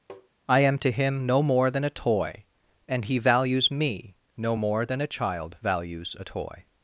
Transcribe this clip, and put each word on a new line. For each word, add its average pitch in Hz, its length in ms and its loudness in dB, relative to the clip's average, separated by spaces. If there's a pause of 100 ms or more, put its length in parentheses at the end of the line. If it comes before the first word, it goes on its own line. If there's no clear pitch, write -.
(480)
I 131 120 6
am 139 200 4
to 131 120 2
him 135 340 -2
no 127 160 4
more 131 280 4
than 139 140 -4
a 147 60 -2
toy, 95 540 -2 (420)
and 127 180 -4
he 131 140 0
values 127 520 4
me 135 460 -4 (200)
no 113 200 0
more 107 300 0
than 131 160 -4
a 151 60 -2
child 85 560 -4
values 87 560 -2
a 95 60 -10
toy. - 420 -8 (200)